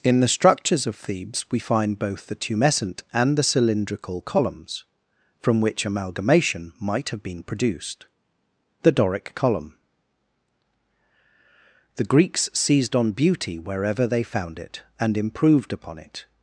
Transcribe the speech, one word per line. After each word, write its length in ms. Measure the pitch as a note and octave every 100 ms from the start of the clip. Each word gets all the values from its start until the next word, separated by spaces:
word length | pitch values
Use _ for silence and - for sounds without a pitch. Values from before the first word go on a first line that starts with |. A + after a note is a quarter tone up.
In 160 | C3+ B2+
the 80 | B2
structures 600 | - F3+ - - D#3+ A#2+
of 80 |
Thebes 500 | - - F#2 G2 B2 -
we 80 | A#2+
find 400 | - A2 G#2+ G2+
both 300 | G#2 F#2+ -
the 80 |
tumescent 680 | G#2+ - G#2+ D3 - G2 F2 _
and 260 | A#2 B2+ D3
the 60 |
cylindrical 760 | C#3 C3+ A#2 G#2+ G2+ G#2 - F2+
columns, 640 | - G3 A2 D#2 D#2+ - - _ _ _ _ _
from 180 | - A2+
which 260 | A2 -
amalgamation 880 | G#2+ G2+ F#2+ F2+ G2+ E3 - E2+ E2 _
might 300 | G2+ G#2+ -
have 120 | A2
been 220 | G2 F2
produced 640 | - G2+ B2 D#2+ - - - _ _ _ _ _ _ _
the 120 | E3+
Doric 400 | C3 G2 F#2+ -
column. 420 | - C3 F#2+ D#2 _ _ _ _ _ _ _ _ _ _ _ _ _ _ _ _ _ _ _ _ _ _ -
The 80 |
Greeks 440 | G#2+ C3 F#3 - -
seized 420 | - - C#3+ A#2+
on 160 | B2+ A2+
beauty 480 | G2+ D#3+ F3 - E2
wherever 480 | F2+ G2 G2+ G#2+ A#2+
they 160 | A#2+
found 340 | A2+ G#2+ E2+ E2
it, 260 | - - - _
and 160 | A2+ G#2
improved 560 | G#2+ - D#3 D3+ -
upon 260 | G2+ - D#2+
it. 280 | - - - _